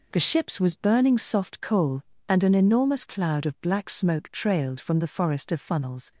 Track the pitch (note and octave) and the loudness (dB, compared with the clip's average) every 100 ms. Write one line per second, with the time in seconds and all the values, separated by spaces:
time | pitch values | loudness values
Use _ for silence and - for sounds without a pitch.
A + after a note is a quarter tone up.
0 | _ E3+ - D#4+ D#4 - F#3 - G3+ A#3 | _ -2 0 0 -2 0 0 2 2 4
1 | C4 A#3+ - G3+ F#3 - - G#3 D3+ C3+ | 4 2 2 0 -2 -10 -2 0 2 -2
2 | - - - F#3+ F#3+ F#3+ G3 A#3 C4+ C#4 | -10 -20 0 2 4 4 4 2 0 -2
3 | - - E3+ D3+ D3 - F3 G3 - - | -6 -4 -2 0 -2 -4 -4 -2 -2 0
4 | F3+ D#3 - - G#3+ F3+ C3+ C3 - E3 | 0 0 -4 -4 -2 0 -2 -6 -2 -2
5 | D#3+ - E3+ D3 - D#3+ - D#3+ B2+ B2+ | -2 -2 -2 -2 -2 -6 -4 -4 -4 -8
6 | - _ | -10 _